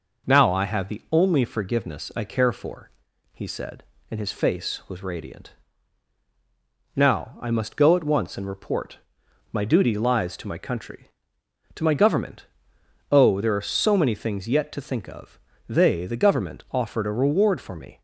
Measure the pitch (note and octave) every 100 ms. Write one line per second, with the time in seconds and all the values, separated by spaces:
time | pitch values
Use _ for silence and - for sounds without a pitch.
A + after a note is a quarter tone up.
0 | _ _ - C#3 A2+ F#2 G2 G#2+ F#2+ G#2
1 | _ D#3+ F#3+ D#3 A#2+ - G2 A#2 G#2 D2+
2 | - - A2 - B2+ A2 D#2+ - - _
3 | _ _ _ _ G2+ - - - _ _
4 | _ G#2+ G#2 - C#3+ F2+ - - - F#2
5 | F#2 F2 C#2+ - - _ _ _ _ _
6 | _ _ _ _ _ _ _ _ _ -
7 | C#3 F#2+ - F3 A#2+ A#2 G#2+ - D3 F3+
8 | D3 D3 F#2 - G2 G2 - A#2+ - -
9 | _ _ _ _ _ A2 G#2 E3+ C3+ G#2
10 | A#2+ A#2+ F2+ - G#2 E2 - A#2+ - -
11 | _ _ _ _ _ _ _ - D#3+ D3
12 | G#3 D#3 D#2+ - - _ _ _ _ _
13 | _ C#3+ A#2+ G2 A2 G2+ - - G#3+ G3+
14 | C#3 G#2 A2+ G2+ G2 C#3+ D3 - - B2
15 | F2+ - - _ _ _ - B2 F3+ F2
16 | F#2 A#2+ G3+ D3 F2 D2 - B2+ A2+ A#2
17 | G#2 G#2+ C#3 D#3+ G#3+ D#3+ - E2+ A1+ -